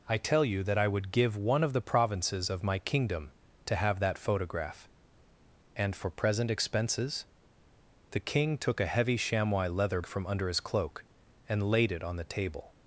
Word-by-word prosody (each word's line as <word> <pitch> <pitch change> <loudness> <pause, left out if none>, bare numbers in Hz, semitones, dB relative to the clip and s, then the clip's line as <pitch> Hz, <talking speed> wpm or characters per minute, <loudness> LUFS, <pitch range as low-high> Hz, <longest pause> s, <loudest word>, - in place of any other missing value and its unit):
"I 110 - +3
tell 155 +8 +4
you 100 -8 0
that 100 +2 0
I 105 0 +5
would 100 -2 -2
give 120 -2 +3
one 125 +9 +3
of 150 -4 +1
the 130 - +2
provinces 100 -5 +1
of 95 -2 -4
my 95 -1 0
kingdom 95 - -1 0.3
to - - 0
have 105 0 +1
that 95 -2 +1
photograph." 95 -5 -3 0.9
"And 100 -1 -1
for 95 +2 -5
present 110 +5 +1
expenses?" 115 +4 0 0.9
The - - -1
king 150 +1 +1
took 125 -2 -1
a - - +3
heavy 120 +1 +2
chamois 105 -3 +1
leather 90 +1 0
from 95 -2 -5
under 100 -1 -2
his 90 - +2
cloak, - - -3 0.4
and 105 -1 0
laid 115 -1 +4
it 85 - -5
on 85 +1 -5
the 85 - -6
table. 95 -1 -6
105 Hz, 180 wpm, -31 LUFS, 95-115 Hz, 0.9 s, I